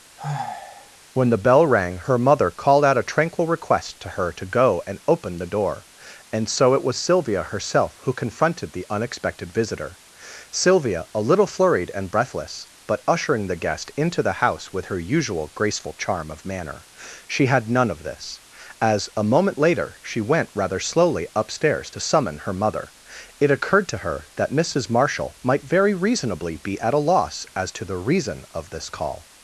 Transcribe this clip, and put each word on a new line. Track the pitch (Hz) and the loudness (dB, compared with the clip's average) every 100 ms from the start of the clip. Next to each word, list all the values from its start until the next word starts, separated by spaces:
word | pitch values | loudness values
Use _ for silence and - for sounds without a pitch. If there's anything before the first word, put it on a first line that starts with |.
| - - 147 139 - - - - - - - | -20 -12 -8 -6 -6 -10 -14 -20 -20 -20 -4
When | 131 123 | 2 4
the | 113 | 6
bell | 120 135 165 | 6 6 8
rang, | 113 90 90 | 4 2 -4
her | - 123 | 0 2
mother | 127 147 90 | 4 4 2
called | - - 143 143 | 2 4 6 6
out | 127 | 2
a | |
tranquil | - - 165 - 165 | 0 0 0 -2 -2
request | 165 - 101 - - | -2 2 0 0 -14
to | 95 | -12
her | - 87 | -4 -4
to | - 95 | -4 -2
go | 117 127 87 - | 4 4 2 -4
and | 98 - | -4 0
open | 165 98 87 | 0 0 -8
the | |
door, | 87 101 95 71 - - - - - | -4 -2 -2 -4 -12 -20 -20 -20 -6
and | 110 113 | -4 -2
so | - 131 | 2 4
it | 135 | 4
was | 131 - | 0 -4
Sylvia | - 180 139 95 | 0 0 2 -4
herself | 80 101 - 147 90 - | -4 -8 -2 0 0 -4
who | - | -6
confronted | - 120 - 160 170 90 | -4 -6 0 0 0 -10
the | 90 90 | -10 -6
unexpected | 104 120 - 85 - 90 | -4 -4 -4 -6 -6 -6
visitor, | 110 113 92 71 - - - - - - | -4 -2 -6 -10 -12 -20 -20 -20 -20 -10
Sylvia | - 180 185 131 85 78 | 0 4 4 4 -2 -4
a | 110 | -2
little | 107 185 202 | 2 4 4
flurried | - 185 117 87 | 2 4 4 0
and | 98 95 | -6 -2
breathless, | 104 127 87 - - - - - | 0 0 -4 -8 -14 -18 -20 -4
but | - - | -2 2
ushering | 170 - 123 95 | 0 2 -2 0
the | 87 | -2
guest | 85 78 - | -2 -4 -6
into | - 165 165 | -2 -2 0
the | 104 95 | -2 0
house | 123 82 - | 0 -2 -8
with | 95 - | -8 -6
her | 92 | -6
usual | 85 160 139 87 76 | -2 -2 0 -4 -6
graceful | - 107 - - | -2 -2 -2 -10
charm | - - 92 78 | -8 -4 -4 -4
of | 80 92 | -10 -8
manner. | 95 78 73 - - - - - | -8 -8 -12 -18 -20 -20 -20 -8
She | - | 0
had | 131 131 110 | 4 4 4
none | 123 120 | 2 2
of | 78 | -2
this | 76 - - - - - - - | -8 -10 -14 -16 -20 -20 -20 -2
as | 113 107 - | 0 2 0
a | - | -2
moment | 104 135 196 131 | 2 2 2 2
later | 156 139 73 - | 2 2 -4 -8
she | - 117 | -8 -6
went | 107 160 - | 0 0 0
rather | 104 95 92 | -2 -2 -2
slowly | - 160 175 98 - 107 | -2 2 2 2 -2 -2
upstairs | - - 156 80 - | -4 -2 0 0 -6
to | 107 | -10
summon | - 160 107 76 | 0 0 0 -6
her | - | -6
mother. | 92 107 - - - - - - - | -2 0 -2 -10 -18 -20 -20 -20 0
It | 143 | 2
occurred | 135 - 196 190 | 2 2 0 0
to | - 87 | -6 -4
her | 71 - - | -6 -8 -4
that | 101 | 0
Missus | 135 170 147 110 | 0 0 -2 0
Marshall | 117 143 - 65 - | 2 2 0 -6 -4
might | 127 143 | 0 0
very | 135 175 202 | 2 2 2
reasonably | 190 196 247 120 85 85 80 | 2 0 0 -2 -4 -6 -6
be | 101 98 | -6 -2
at | 113 | 0
a | 147 | 2
loss | 147 180 80 - - 98 | 4 2 2 -6 -8 -6
as | 90 | -6
to | - | -6
the | 90 92 | -8 -4
reason | 98 185 127 71 65 | 0 0 0 -8 -10
of | 95 78 | -10 -10
this | 80 - | -12 -12
call. | - 76 - - - | -6 -6 -6 -14 -20